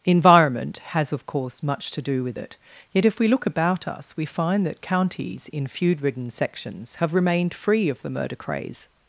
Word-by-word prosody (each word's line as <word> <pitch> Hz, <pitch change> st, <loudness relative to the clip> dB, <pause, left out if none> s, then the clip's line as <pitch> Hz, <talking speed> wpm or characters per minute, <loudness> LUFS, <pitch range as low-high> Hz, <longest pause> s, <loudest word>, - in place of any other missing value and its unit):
Environment 175 Hz, -8 st, +7 dB
has, 155 Hz, -4 st, -2 dB
of 145 Hz, -, -6 dB
course, 130 Hz, -4 st, -5 dB
much 140 Hz, -2 st, -3 dB
to 150 Hz, -, -5 dB
do 130 Hz, -2 st, -2 dB
with 125 Hz, -2 st, -6 dB
it. -, -, -11 dB, 0.4 s
Yet 190 Hz, +3 st, +4 dB
if 225 Hz, +2 st, +3 dB
we 225 Hz, -, +4 dB
look 255 Hz, +3 st, +2 dB
about 170 Hz, +1 st, 0 dB
us, 145 Hz, -, -9 dB
we 155 Hz, -1 st, -3 dB
find 175 Hz, +5 st, 0 dB
that 155 Hz, -, -6 dB
counties 185 Hz, -1 st, -2 dB
in 145 Hz, -3 st, -5 dB
feud 175 Hz, +2 st, 0 dB
ridden 130 Hz, -3 st, -3 dB
sections 115 Hz, 0 st, -5 dB
have 170 Hz, 0 st, -1 dB
remained 175 Hz, -1 st, +2 dB
free 210 Hz, -6 st, +1 dB
of 130 Hz, -, -5 dB
the 75 Hz, -, -8 dB
murder 65 Hz, -1 st, -5 dB
craze. -, -, -8 dB
165 Hz, 200 wpm, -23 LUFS, 140-180 Hz, 0.4 s, Environment